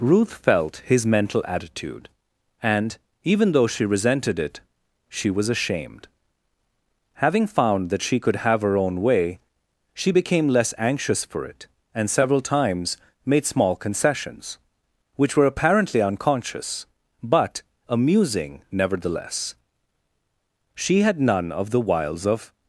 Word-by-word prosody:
Ruth 190 - +4
felt 80 -1 +1
his 125 -3 +2
mental 105 -2 +1
attitude - - -8 0.5
and, 110 0 0 0.3
even 205 +4 +3
though 130 -7 +4
she 115 0 -2
resented 120 +6 +1
it, - - -6 0.5
she - - -3
was 105 +2 -1
ashamed. 120 -2 -3 1.1
Having 210 +10 +2
found 105 - +1
that 100 - -2
she 125 - 0
could 110 -3 0
have 115 +1 +1
her 100 -1 +1
own 90 -2 -1
way, 90 -7 +1 0.5
she 190 - 0
became 175 -4 +2
less 120 -3 +2
anxious 120 +5 -1
for - - -8
it, - - -17 0.3
and 110 -2 -2
several 140 0 +3
times 120 -12 -1 0.3
made 145 +3 +2
small 90 -1 +2
concessions, 100 +1 -3 0.6
which 140 +2 +1
were 145 - +7
apparently 160 - +3
unconscious, 110 +6 -2 0.4
but - - +1 0.3
amusing, 125 - +1
nevertheless. 95 -3 -3 1.2
She 185 +3 +2
had 210 -4 +3
none 95 -11 +1
of 95 +5 -5
the 125 +1 +2
wiles 85 -4 -2
of 110 +1 -1
115 Hz, 130 wpm, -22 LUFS, 100-140 Hz, 1.2 s, were